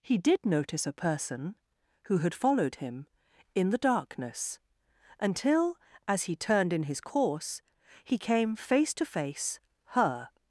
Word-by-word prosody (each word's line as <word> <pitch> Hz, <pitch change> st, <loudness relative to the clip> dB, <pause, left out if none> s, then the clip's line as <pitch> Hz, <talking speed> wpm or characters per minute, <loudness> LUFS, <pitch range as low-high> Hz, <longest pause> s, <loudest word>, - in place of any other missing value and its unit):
He 250 Hz, -3 st, +2 dB
did 320 Hz, -, +4 dB
notice 155 Hz, -4 st, +1 dB
a 145 Hz, -, -3 dB
person, 155 Hz, -, -3 dB, 0.5 s
who 195 Hz, -4 st, +2 dB
had 175 Hz, +1 st, 0 dB
followed 255 Hz, -, +2 dB
him, 130 Hz, +2 st, -9 dB, 0.5 s
in 190 Hz, -1 st, +3 dB
the 240 Hz, -, +2 dB
darkness, 230 Hz, -, -1 dB, 0.6 s
until, 295 Hz, -, +2 dB, 0.3 s
as 200 Hz, -2 st, +2 dB
he 175 Hz, -, -3 dB
turned 195 Hz, -1 st, +3 dB
in 165 Hz, -2 st, +1 dB
his 145 Hz, -2 st, -4 dB
course, 250 Hz, -, -1 dB, 0.4 s
he 255 Hz, -, 0 dB
came 225 Hz, +1 st, +2 dB
face 270 Hz, +7 st, +3 dB
to 330 Hz, -, -1 dB
face 150 Hz, -, -3 dB, 0.3 s
her. -, -, +1 dB
190 Hz, 145 wpm, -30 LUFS, 150-250 Hz, 0.6 s, did